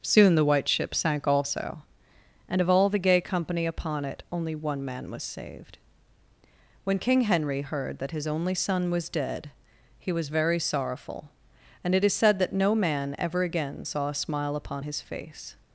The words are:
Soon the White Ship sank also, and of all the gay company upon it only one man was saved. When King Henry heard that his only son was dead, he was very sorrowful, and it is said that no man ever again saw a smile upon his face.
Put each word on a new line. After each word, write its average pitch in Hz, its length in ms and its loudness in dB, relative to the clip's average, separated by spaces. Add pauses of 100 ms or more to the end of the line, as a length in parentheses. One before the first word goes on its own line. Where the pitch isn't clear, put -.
Soon 202 320 8
the 156 120 6
White 143 220 2
Ship - 280 -2
sank 147 320 0
also, 143 560 0 (680)
and 185 100 0
of 175 100 2
all 190 200 6
the 196 100 0
gay 180 220 4
company 170 460 -2
upon 151 360 -4
it 139 280 -8
only 165 240 -2
one 147 280 -4
man 127 280 -6
was 113 120 -8
saved. - 540 -12 (1040)
When 196 140 0
King 254 240 2
Henry 156 400 2
heard 139 380 -4
that 139 120 -4
his 156 160 -4
only 165 280 -2
son 180 340 0
was 175 200 -2
dead, 135 420 -4 (480)
he - 120 -4
was 165 180 -2
very 160 300 2
sorrowful, 135 680 -4 (540)
and 180 100 2
it 185 100 4
is 202 120 2
said 214 240 4
that 190 140 0
no 190 200 2
man 147 460 0
ever 170 240 0
again 151 420 -4
saw 143 260 -2
a 147 60 -4
smile 147 400 -2
upon 143 300 -6
his 147 180 -6
face. - 560 -12 (180)